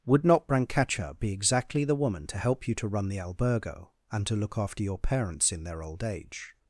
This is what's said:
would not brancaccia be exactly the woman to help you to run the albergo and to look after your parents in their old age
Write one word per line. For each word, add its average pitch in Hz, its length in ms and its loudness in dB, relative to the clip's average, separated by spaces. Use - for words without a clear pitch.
would 143 200 6
not 170 240 6
brancaccia 127 720 0
be 107 140 -2
exactly 123 520 0
the 143 120 2
woman 107 320 -2
to - 100 -8
help 120 320 0
you 117 60 0
to 110 140 -4
run 101 200 -2
the 98 100 -4
albergo 95 720 -2
and 101 160 -2
to 113 100 0
look 104 220 -2
after 104 240 -2
your 98 160 -2
parents 101 540 0
in 82 120 -8
their 82 180 -8
old 80 220 -8
age - 520 -8